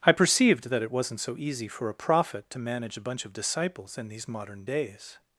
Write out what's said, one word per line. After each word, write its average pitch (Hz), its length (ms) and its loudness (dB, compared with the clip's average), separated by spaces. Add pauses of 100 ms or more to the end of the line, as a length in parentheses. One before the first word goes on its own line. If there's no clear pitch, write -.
I 170 80 8
perceived 170 580 6
that 120 140 0
it 113 80 -4
wasn't 123 280 -2
so - 180 -6
easy 131 300 -6
for 117 200 -6
a 107 60 -4
prophet - 560 2
to - 100 -10
manage 120 380 -6
a 113 40 -10
bunch 127 220 -6
of 101 100 -12
disciples 160 640 -4
in 113 120 -8
these 110 180 -12
modern 101 380 -10
days! 123 560 -4 (200)